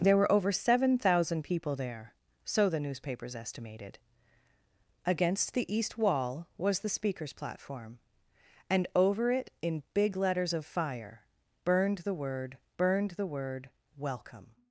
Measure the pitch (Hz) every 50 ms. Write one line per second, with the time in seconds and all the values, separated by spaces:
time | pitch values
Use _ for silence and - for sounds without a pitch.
0 | 170 196 196 196 196 - - 208 175 196 190 - - - 240 247 262 262 262 247
1 | - 190 180 175 170 - 170 160 151 - 180 165 - 151 143 131 131 123 120 113
2 | 110 110 _ _ _ _ _ _ _ - - 220 208 190 160 151 147 143 135 -
3 | - 143 127 117 120 123 123 117 113 - - - 117 110 110 110 104 98 - -
4 | _ _ _ _ _ _ _ _ _ _ _ _ _ _ _ _ _ _ _ _
5 | _ 175 180 - 180 170 190 - - - - 254 - - 208 220 220 - - 226
6 | 220 202 151 135 127 123 127 156 170 _ _ - 170 202 190 - - 208 - -
7 | - 208 185 - 156 143 - - 151 123 - - - - 139 123 113 110 117 120
8 | _ _ _ _ _ _ _ _ _ _ _ - _ _ 185 190 180 - _ 175
9 | 185 196 202 202 233 240 247 262 - - _ _ - 170 160 156 - _ _ 202
10 | 208 214 190 190 190 190 185 185 180 165 170 160 151 - - 180 165 147 131 120
11 | 110 98 110 - _ _ _ _ _ _ _ _ _ 175 180 185 190 202 202 180
12 | 165 202 190 156 143 135 135 131 131 127 131 - _ _ _ - 180 185 190 196
13 | 202 196 175 - 202 175 147 139 135 135 131 131 127 131 _ _ _ _ _ 143
14 | 139 143 127 117 - - - 104 95 107 110 _ _ _